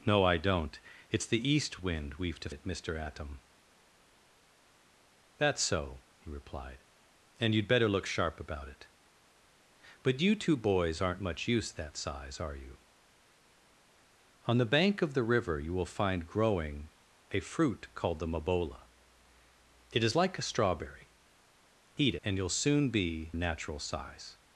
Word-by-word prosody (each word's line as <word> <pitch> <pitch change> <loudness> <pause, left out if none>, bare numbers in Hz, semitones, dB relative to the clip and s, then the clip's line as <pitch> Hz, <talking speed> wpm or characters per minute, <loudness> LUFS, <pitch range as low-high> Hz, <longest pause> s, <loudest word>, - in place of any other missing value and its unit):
"No, 105 -4 +6
I 90 -2 +6
don't. 85 -4 0 0.3
It's - - 0
the 115 +3 +1
East 145 -10 +2
Wind 80 -6 -4
we've 85 -2 -5
to - - -8
it, - - -14
Mister - - -5
Atom?" 75 -2 -9 2.0
"That's 145 -3 +3
so," 70 -8 0 0.2
he - - -16
replied. 70 -1 -13 0.6
"And 110 -1 +3
you'd 110 -2 +2
better 125 -3 +6
look 95 -2 +1
sharp - - -1
about - - -9
it. - - -18 1.1
But 130 +2 +2
you 205 +4 +6
two 170 -7 +2
boys 90 -7 +1
aren't 90 +1 0
much 85 -4 -4
use 115 -2 +1
that 75 -3 -11
size, 70 0 -7
are 70 -3 -6
you? 65 0 -17 1.7
On 120 +1 +5
the 120 -3 +2
bank 200 +7 +6
of 165 -6 0
the 130 - +3
river 115 -10 +2
you 80 +4 -6
will 90 -1 -1
find 95 -3 -1
growing 85 -8 -1 0.4
a - - 0
fruit - - -1
called 85 -2 -2
the 85 - -5
mabola. 85 0 -2 1.0
It 120 - +3
is 115 +4 +3
like 185 +2 +4
a 150 - -2
strawberry. - - -1 0.9
Eat - - +4
and 100 -2 -1
you'll 95 -2 -2
soon 145 +7 +4
be 85 -7 -1
natural 85 -3 -3
size. 70 - -8
90 Hz, 150 wpm, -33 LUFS, 80-120 Hz, 2.0 s, No